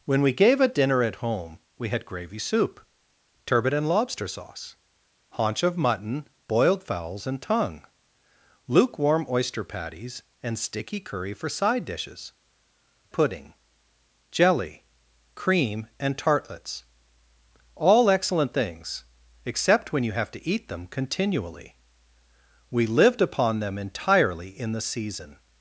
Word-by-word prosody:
When 135 0 +3
we 135 -2 +4
gave 235 - +6
a 265 - +7
dinner 135 - +3
at 110 -4 -2
home, 100 -8 -5 0.2
we - - -5
had - - -3
gravy 90 +4 -10
soup, - - 0 0.6
turbot 125 +3 +2
and 150 +1 0
lobster 220 +10 0
sauce, - - -10 0.6
haunch 110 -2 -1
of 175 0 +1
mutton, 120 - -1 0.2
boiled 185 - +3
fowls 90 - -6
and 130 0 -4
tongue, 225 +2 -1 0.8
lukewarm 160 - +3
oyster 125 -3 -1
patties 85 +8 -10 0.2
and 115 -2 -4
sticky 110 - -5
curry 95 - -7
for 160 - -6
side 220 +9 0
dishes; - - -8 0.8
pudding, - - -1 0.8
jelly, 180 0 +2 0.5
cream 115 - 0
and 135 0 -2
tartlets. 145 - -1 0.9
All 205 +5 +7
excellent 180 -7 +2
things, 85 - -4 0.4
except - - +2
when 145 -4 0
you 115 - -1
have 115 -1 -2
to - - -10
eat 225 +4 -2
them 90 - -9
continually. 130 - -4 0.9
We 120 -1 +2
lived 205 - +5
upon 115 -10 +1
them 100 -1 -4
entirely 100 - +2
in 110 +4 -6
the 110 -1 -4
season. 110 -3 -6
125 Hz, 130 wpm, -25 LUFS, 105-175 Hz, 0.9 s, a